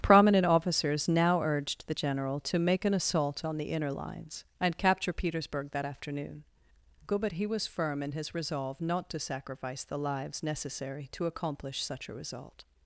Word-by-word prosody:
Prominent 200 -2 +10
officers 165 -3 +4
now 170 +1 +5
urged 150 -2 -1
the 155 - -1
general 135 -2 -1
to 140 +6 0
make 180 +3 +3
an 200 - +4
assault 155 -5 +1
on 160 -1 -2
the 150 - -4
inner 150 -3 -1
lines, 165 +3 -8
and 180 -2 +2
capture 190 -2 +3
Petersburg 155 -5 -3
that 140 0 -2
afternoon; 145 +1 -7 0.6
but 205 0 0
he 195 +5 -2
was 215 -1 -1
firm 150 -4 -2
in 140 0 -5
his 155 0 -5
resolve 145 -4 -4
not 175 +2 -1
to 160 - -5
sacrifice 130 -1 -6
the - - -6
lives 140 0 -3
necessary 140 -2 -5
to 175 - -4
accomplish 145 -5 -4
such 130 -2 -6
a - - -9
result. - - -10
155 Hz, 175 wpm, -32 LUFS, 140-175 Hz, 0.6 s, Prominent